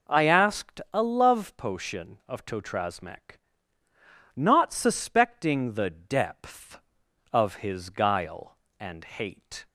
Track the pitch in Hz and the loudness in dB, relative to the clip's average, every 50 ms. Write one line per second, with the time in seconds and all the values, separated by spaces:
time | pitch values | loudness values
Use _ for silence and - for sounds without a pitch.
0 | _ - 139 151 156 156 170 185 202 208 202 - - - _ - - _ - 202 | _ 2 2 4 6 6 6 6 6 4 0 -6 -14 -14 _ -16 -14 _ -2 -2
1 | 226 233 233 247 247 254 247 226 190 - _ - - 110 95 87 - - - 92 | -2 0 2 4 4 4 4 2 -2 -10 _ -8 -6 -6 -6 -6 -8 -8 -8 -8
2 | 85 - 85 _ _ - 127 113 _ - 117 107 98 - - 98 87 87 - - | -10 -12 -16 _ _ -12 -12 -12 _ -8 -8 -8 -8 -6 -4 -4 -4 -4 -8 -10
3 | 92 87 - - _ - - _ _ _ _ _ _ _ _ _ _ _ _ _ | -14 -16 -16 -16 _ -20 -20 _ _ _ _ _ _ _ _ _ _ _ _ _
4 | _ - - - _ _ _ - 143 196 277 339 - - - - - 240 - - | _ -20 -20 -20 _ _ _ 0 2 4 4 4 4 0 -4 0 0 0 0 0
5 | - - _ 226 240 233 _ _ - 160 143 139 127 120 104 110 101 92 80 82 | -8 0 _ 2 2 2 _ _ -2 -2 0 0 -2 -2 -2 -2 -2 -2 -4 -8
6 | 87 _ 135 135 104 78 - _ - - - - - - - - _ _ _ _ | -10 _ 0 0 0 -2 -6 _ -20 -20 -20 -20 -20 -20 -20 -20 _ _ _ _
7 | _ _ _ _ _ _ - 120 110 101 - - - 101 95 92 87 92 90 - | _ _ _ _ _ _ 2 2 2 2 -2 -6 -6 -6 -6 -6 -8 -10 -2 0
8 | 107 104 101 95 85 78 82 - - - _ _ _ _ _ _ 107 92 85 82 | 2 2 2 2 -2 -4 -10 -14 -16 -18 _ _ _ _ _ _ -12 -12 -10 -12
9 | 82 - - - 113 95 - _ _ _ - - - _ | -16 -16 -10 -8 -8 -8 -8 _ _ _ -18 -18 -16 _